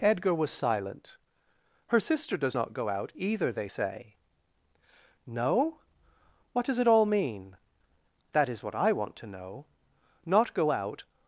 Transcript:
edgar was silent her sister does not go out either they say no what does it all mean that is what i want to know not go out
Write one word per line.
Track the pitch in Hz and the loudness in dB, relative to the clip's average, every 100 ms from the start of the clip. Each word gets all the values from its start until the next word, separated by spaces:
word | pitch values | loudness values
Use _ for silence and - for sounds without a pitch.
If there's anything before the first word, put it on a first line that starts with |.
edgar | 208 180 190 | 2 2 0
was | 165 151 | 2 0
silent | - 127 107 98 104 - - _ _ _ _ _ _ _ | 0 0 0 -2 -10 -16 -20 _ _ _ _ _ _ _
her | 233 | 0
sister | - 320 - | 2 -4 -2
does | 170 135 | -2 0
not | 123 - | 0 -2
go | 113 110 | -2 -2
out | 98 113 | -2 -6
either | - 190 214 151 | -6 -4 0 0
they | 110 101 | -2 -6
say | - 101 101 107 _ _ _ _ _ _ _ _ _ _ _ - | -4 -4 -4 -16 _ _ _ _ _ _ _ _ _ _ _ -8
no | 117 123 196 320 - _ _ _ _ _ _ _ | -2 2 2 0 -4 _ _ _ _ _ _ _
what | 247 247 | -2 0
does | 240 | 2
it | 233 | 6
all | 226 214 | 6 6
mean | 208 147 101 95 95 _ _ _ _ _ _ _ | 2 0 -4 -12 -20 _ _ _ _ _ _ _
that | 156 131 | 0 2
is | 113 | -2
what | 110 | -6
i | 110 190 | 0 0
want | 156 104 - | 2 -2 -6
to | 110 | -12
know | 95 92 110 - _ _ _ _ _ - | -12 -12 -12 -16 _ _ _ _ _ 0
not | 196 233 | 2 2
go | - 151 | 0 2
out | 123 101 135 - _ | 2 -2 -6 -16 _